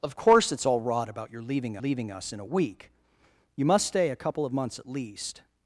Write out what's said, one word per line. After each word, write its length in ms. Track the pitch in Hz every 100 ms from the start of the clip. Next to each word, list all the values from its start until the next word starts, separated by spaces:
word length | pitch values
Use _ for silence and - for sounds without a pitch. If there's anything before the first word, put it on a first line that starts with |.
"Of 120 | 147
course 360 | - 226 226 -
it's 140 | 139
all 160 | 143 120
rot 280 | 117 117 113
about 220 | 107 110
your 120 | 113
leaving 340 | 117 139 120 98
leaving 340 | 139 127 110
us 220 | 95 -
in 80 | 107
a 40 |
week; 460 | 101 185 139 92 - _ _ _ _ _ _
you 100 | -
must 220 | 139 202 -
stay 220 | 196 165
a 80 | 127
couple 280 | 160 151
of 80 | 143
months 280 | 135 131 -
at 100 | -
least." 540 | 135 117 98 - - _ _